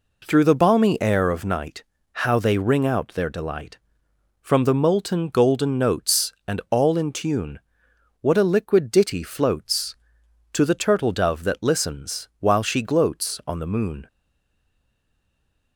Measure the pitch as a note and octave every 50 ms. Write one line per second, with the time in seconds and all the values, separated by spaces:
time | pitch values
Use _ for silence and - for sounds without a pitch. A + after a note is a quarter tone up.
0 | _ _ _ _ - - - D3+ D3+ D#3 D3+ C3+ F3 F#3 A3 A3+ A3 G#3 E3 -
1 | G2+ G#2+ G#2 F#2+ F#2 F2+ F2 E2 G2 G2 F#2 D#2 D2+ D2+ _ - _ _ _ _
2 | _ _ _ - - B2 A#2+ A#2+ G#2 A2 G#2 G2 F#2+ A2 C#3 C#3+ C3+ C3+ C3 G2+
3 | - - - - F2 D#2+ C#2+ F2 D#2 D#2 D2 D2+ D2 - - _ _ _ _ _
4 | _ _ _ _ _ _ _ _ _ - C#3 C3+ B2+ C3 C3+ C3+ D3 E3 F#3 G3+
5 | G3+ - F#3+ E3+ E3 D#3 - B2 A#2+ C3 C3+ C3 C#3+ C#3 C3+ B2+ B2+ A#2 F2 -
6 | _ - - - - - _ _ _ - G2+ F#2+ - _ A#2 A#2+ C3+ D#3 E3 E3+
7 | D#3+ D3 C3+ - - D#3+ D3+ A#2+ E2 D2 C#2+ - _ _ _ _ _ _ _ _
8 | _ _ _ _ - B2+ E3 G#3 G3+ F#3 F3 G#3+ - - - F#3+ D3 A2+ - F#3
9 | G#3 - - F2+ D#2+ - - - C#3+ B2+ F#2 D#2 _ - - - - - - _
10 | _ _ _ _ _ _ _ _ _ _ - - D3+ C#3+ E3+ - - - G#3 G3
11 | C#3 A#2+ F#2 G#2 F#2+ E2+ D#2+ D#2 E2+ F#2+ - _ G#2+ C3 D#3+ - - - D2 C#2+
12 | D2 - - - - _ _ _ G2 G2+ G2+ G#2 A2 - - C3+ A2+ - C#3+ E3
13 | D3+ F#2 C#2 _ - - - - _ - F2 E2+ D#2+ E2+ G2+ A#2 A2+ F2 D#2 C#2
14 | - _ _ _ _ _ _ _ _ _ _ _ _ _ _ _ _ _ _ _
15 | _ _ _ _ _ _ _ _ _ _ _ _ _ _ _